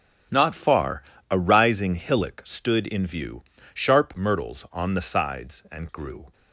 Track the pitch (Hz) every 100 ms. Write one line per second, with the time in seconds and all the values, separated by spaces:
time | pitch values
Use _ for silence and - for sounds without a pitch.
0 | _ _ _ 131 160 - - 123 67 71
1 | - - _ 95 87 104 117 104 98 87
2 | - 131 76 - - - - 113 101 104
3 | 92 85 60 55 _ _ - - - 135
4 | 147 92 101 95 57 65 - 87 90 92
5 | - 95 73 67 60 - _ 78 82 -
6 | 71 65 64 _ _